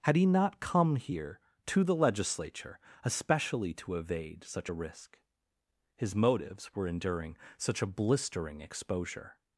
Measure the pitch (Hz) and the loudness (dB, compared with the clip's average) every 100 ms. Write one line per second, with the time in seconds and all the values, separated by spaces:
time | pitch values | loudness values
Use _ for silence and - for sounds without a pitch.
0 | - 151 190 185 196 - - 180 165 139 | 4 6 6 6 4 -2 2 4 4 2
1 | - 87 73 - _ _ - 190 185 165 | -2 -6 -6 -12 _ _ 0 2 2 6
2 | 147 101 95 - - - - - - - | 4 4 -2 -2 -6 -10 -14 -16 -20 -4
3 | 120 - - 156 - 127 95 80 - 87 | -2 -2 0 0 0 -2 -2 -6 -6 -6
4 | 82 82 80 85 - 92 90 82 82 - | -2 -6 -6 -14 -10 -8 -6 -6 -8 -10
5 | - _ _ _ _ _ _ _ _ _ | -20 _ _ _ _ _ _ _ _ _
6 | 107 101 120 120 - 95 - 101 90 85 | -4 4 4 4 -4 -12 -10 -4 -2 -2
7 | 95 87 80 82 - - - 113 101 92 | -2 -2 -6 -12 -20 -6 -4 -2 -4 0
8 | 107 135 - 92 80 73 71 - - 92 | 2 2 0 -6 -6 -8 -12 -12 -4 -4
9 | 85 - - - _ | -4 -8 -14 -20 _